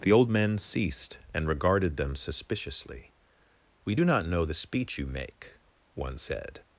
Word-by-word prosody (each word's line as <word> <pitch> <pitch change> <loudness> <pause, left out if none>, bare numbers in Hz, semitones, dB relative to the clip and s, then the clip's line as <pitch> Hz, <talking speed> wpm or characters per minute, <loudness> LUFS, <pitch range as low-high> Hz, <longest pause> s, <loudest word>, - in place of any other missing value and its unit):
The 95 - +3
old 115 +2 +7
men 105 -1 +2
ceased 100 - +3
and 80 -2 -2
regarded 85 +1 +1
them 70 -1 -3
suspiciously. 70 - -3 0.7
"We 105 - -2
do 170 - +3
not 135 - +3
know 85 -1 0
the 75 - -5
speech 125 - 0
you 70 - -5
make," 65 0 -11 0.4
one 65 -3 -8
said. - - -3
90 Hz, 160 wpm, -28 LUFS, 70-105 Hz, 0.7 s, old